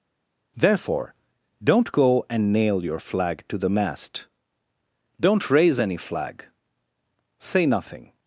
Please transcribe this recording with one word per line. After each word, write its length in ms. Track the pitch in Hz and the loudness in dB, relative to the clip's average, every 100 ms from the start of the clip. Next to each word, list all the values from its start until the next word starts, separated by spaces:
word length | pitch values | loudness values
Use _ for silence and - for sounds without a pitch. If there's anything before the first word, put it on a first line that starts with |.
| _ _ _ _ _ | _ _ _ _ _
Therefore 600 | - 175 208 - 76 62 _ _ _ _ _ | 0 2 2 -2 -4 -6 _ _ _ _ _
don't 300 | 107 208 233 | 2 2 2
go 340 | - 127 127 - | 2 4 2 0
and 220 | 117 104 | -2 2
nail 320 | 107 110 95 | 2 0 0
your 160 | 85 78 | -4 -8
flag 440 | - 95 87 82 - | -6 -4 -4 -6 -8
to 100 | 101 | -4
the 120 | 92 | -2
mast. 580 | 104 95 67 - - - _ _ _ _ _ _ _ _ _ | 0 -2 -6 -14 -16 -18 _ _ _ _ _ _ _ _ _
Don't 300 | 175 214 - | 0 0 2
raise 300 | 139 175 123 | 4 4 2
any 180 | 104 87 | -2 -4
flag. 480 | - 160 143 - - _ _ _ _ _ _ _ _ _ | -6 -8 -8 -12 -20 _ _ _ _ _ _ _ _ _
Say 260 | - 185 | -4 0
nothing. 480 | 160 107 - 64 - _ | 2 0 -4 -18 -20 _